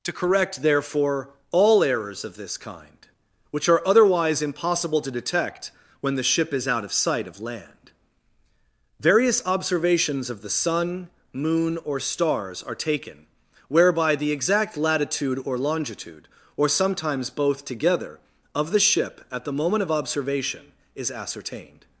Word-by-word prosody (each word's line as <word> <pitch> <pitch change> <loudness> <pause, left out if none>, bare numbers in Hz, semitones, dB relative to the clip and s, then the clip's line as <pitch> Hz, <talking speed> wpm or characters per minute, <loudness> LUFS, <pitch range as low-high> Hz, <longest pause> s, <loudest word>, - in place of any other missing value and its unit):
To 175 - -2
correct, 190 +1 0
therefore, 145 -2 +1 0.2
all 210 +4 +6
errors 105 -7 -2
of - - -10
this - - -7
kind, - - -16 0.5
which 150 +3 -1
are 165 0 +5
otherwise 180 -7 +5
impossible 155 +2 -1
to 135 - -7
detect 120 -2 -3 0.3
when 135 -1 -2
the 130 - -2
ship 155 +5 +2
is 135 -1 -2
out 120 -4 0
of 100 - -9
sight - - +1
of - - -16
land, - - -12 1.1
various 220 - +4
observations 175 -7 +1
of 110 -4 -10
the 105 - -11
sun, 170 - -1 0.2
moon, 165 +4 -1
or 140 -2 -3
stars 105 - -2
are - - -7
taken, 145 - -4 0.4
whereby 165 0 +4
the 150 +1 -2
exact 200 +10 +1
latitude 150 -3 0
or 130 - -2
longitude 135 - -5 0.3
(or 150 - +3
sometimes 150 -5 0
both 140 +1 -1
together) 130 -5 -1 0.4
of 150 +3 -2
the 210 - +4
ship 205 0 +3
at 125 -1 -7
the 145 - -4
moment 175 +9 0
of 175 - -4
observation 140 -2 -3 0.2
is - - -3
ascertained. - - -9
150 Hz, 145 wpm, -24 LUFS, 135-175 Hz, 1.1 s, all